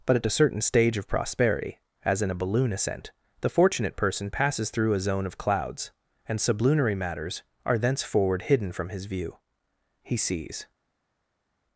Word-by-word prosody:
But 130 - +5
at 120 - 0
a 110 - +2
certain 140 -9 +4
stage 115 -1 +4
of 100 - -6
prosperity, - - 0 0.2
as 100 +1 +1
in 100 -3 0
a - - -4
balloon 105 +6 0
ascent, 95 - -3 0.3
the - - +1
fortunate 170 - +3
person 100 0 -1
passes 115 -2 0
through 110 -2 +1
a 100 - +1
zone 95 0 -1
of 90 - -8
clouds, - - -2 0.4
and 110 -1 -3
sublunary 120 +1 +3
matters 90 -4 -5 0.2
are 125 - +3
thenceforward 105 -6 +1
hidden 115 -11 +2
from 90 0 -6
his 95 -2 -8
view. 95 -4 -6 0.7
He 120 - -3
sees 90 -7 -3
105 Hz, 165 wpm, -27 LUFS, 95-120 Hz, 0.7 s, But